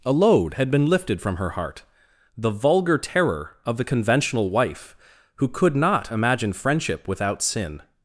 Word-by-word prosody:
A 130 Hz, -, 0 dB
load 200 Hz, +11 st, +4 dB
had 130 Hz, 0 st, -1 dB
been 145 Hz, 0 st, +4 dB
lifted 185 Hz, +3 st, +1 dB
from 100 Hz, -3 st, -3 dB
her -, -, -5 dB
heart, -, -, -8 dB, 0.5 s
the 110 Hz, 0 st, -1 dB
vulgar 155 Hz, -, +2 dB
terror 180 Hz, +1 st, -2 dB
of 120 Hz, 0 st, -2 dB
the 125 Hz, -, -2 dB
conventional 120 Hz, -3 st, +1 dB
wife, -, -, -2 dB, 0.4 s
who 135 Hz, -, 0 dB
could 180 Hz, +5 st, +1 dB
not 140 Hz, -5 st, +1 dB
imagine 115 Hz, -1 st, 0 dB
friendship 140 Hz, -, -2 dB
without 100 Hz, +1 st, -3 dB
sin. 75 Hz, -10 st, -2 dB
130 Hz, 165 wpm, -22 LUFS, 110-155 Hz, 0.5 s, load